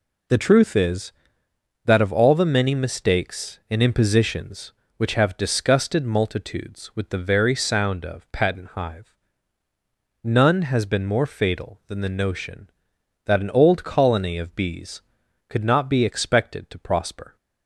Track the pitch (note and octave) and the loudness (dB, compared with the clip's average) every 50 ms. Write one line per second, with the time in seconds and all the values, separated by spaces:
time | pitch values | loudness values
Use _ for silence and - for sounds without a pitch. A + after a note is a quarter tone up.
0 | _ _ _ _ _ _ B2 A2+ - - G3+ A3+ A3 - - G#2+ F#2 F2 F2+ F#2+ | _ _ _ _ _ _ 0 0 4 6 6 6 6 4 2 0 0 0 -2 -6
1 | - - _ _ _ _ _ _ _ _ _ _ _ _ _ _ _ - A2 G#2+ | -8 -14 _ _ _ _ _ _ _ _ _ _ _ _ _ _ _ 2 4 4
2 | G#2+ G2 F2 F2+ A#2 C3 D3+ D#3+ F#3 E3 C#3 B2+ B2+ C3+ C#3 C3+ C3 B2+ - - | 4 2 2 4 4 6 6 4 2 2 2 2 2 0 0 -2 -4 -6 -6 -2
3 | _ G#2 F2+ F2+ - - - - - - - _ _ _ A2 A2 A#2+ B2 A2+ - | _ 2 2 2 0 -4 -12 -14 -14 -14 -16 _ _ _ 0 2 2 2 4 2
4 | A2+ G2+ G#2 A2+ A2 - - E2 - G2 G2 - - - _ _ _ _ _ _ | 2 4 4 2 2 2 -4 -10 -12 -12 -16 -18 -18 -20 _ _ _ _ _ _
5 | A2+ - - A2+ G#2+ G2 F#2 - G2+ - - - _ - C3 C3+ - - - E3 | -6 -4 0 0 0 0 0 -6 -6 -4 -4 -4 _ 2 2 2 0 -4 -4 -4
6 | C3+ A#2 A2 G#2+ A2 - - G#2+ - - - - - - G#2 - - - _ A2 | -4 0 0 0 -2 -2 -4 -10 -8 -8 -10 -10 -12 -12 -18 -20 -20 -10 _ -8
7 | G#2 _ - F#2 F2+ F#2 G2 G2+ G#2+ A#2+ C3 - - - A2+ G#2 G#2 G2+ F#2+ F2+ | -6 _ -6 -6 -2 0 0 2 2 0 0 -2 -4 -2 -2 0 0 -2 -4 -6
8 | E2 E2+ - - _ _ - - G#2+ F#2+ F#2 F#2+ F2+ F#2 - G2 F2 E2 E2 E2 | -8 -12 -14 -14 _ _ -4 -2 -2 -2 -2 -6 -16 -14 -10 -8 -8 -8 -10 -16
9 | G#2+ _ _ _ _ _ _ _ _ _ _ _ _ _ _ _ _ _ _ _ | -20 _ _ _ _ _ _ _ _ _ _ _ _ _ _ _ _ _ _ _
10 | _ _ _ _ - A2+ A2+ B2 C3 D#3 F3 F#3+ F3 C3 C3 A#2+ G#2+ G2+ G#2+ G2 | _ _ _ _ -4 0 2 4 4 4 2 0 -2 -2 -2 -2 -2 -2 -2 -2
11 | F#2+ G2 G2+ A#2+ D3 C#3+ - - G#2+ F#2+ F2+ - - - G#2 _ _ _ G#2 G2 | -2 -2 -2 -2 -2 -4 -4 -2 -2 -2 -2 -4 -8 -16 -18 _ _ _ -8 -6
12 | G2 F#2+ F#2+ F#2+ G2 G2 F#2 - - - F#2 F2 - _ _ _ _ _ _ _ | -6 -6 -4 -2 -4 -4 -4 -6 -10 -14 -16 -18 -20 _ _ _ _ _ _ _
13 | _ _ _ _ _ - G2+ G2 G2 G2+ - B2 D3 E3+ F3+ E3+ - - - D3 | _ _ _ _ _ 0 0 0 0 0 4 6 6 6 6 2 -4 -2 2 2
14 | C#3 B2+ A2+ G2+ F#2 F2 E2+ E2+ E2+ E2 _ - F#2+ F2 E2 F2 F2+ - - - | 4 4 4 2 -2 -4 -6 -6 -8 -8 _ -4 -4 -4 -4 -8 -14 -16 -18 -18
15 | _ _ _ _ _ _ _ _ _ _ - A2 G#2+ A2 B2 D3 C#3 C3+ C#3 B2+ | _ _ _ _ _ _ _ _ _ _ -6 -4 0 2 0 0 0 0 0 0
16 | A#2 G2+ - - - - - A#2 - _ - - F2+ _ - - _ - F#2+ E2 | 0 0 -2 -6 -4 2 2 0 0 _ -16 -16 -16 _ -20 -18 _ -2 -2 -2
17 | - - - - - - _ _ _ _ _ _ _ | -2 -6 -14 -16 -20 -20 _ _ _ _ _ _ _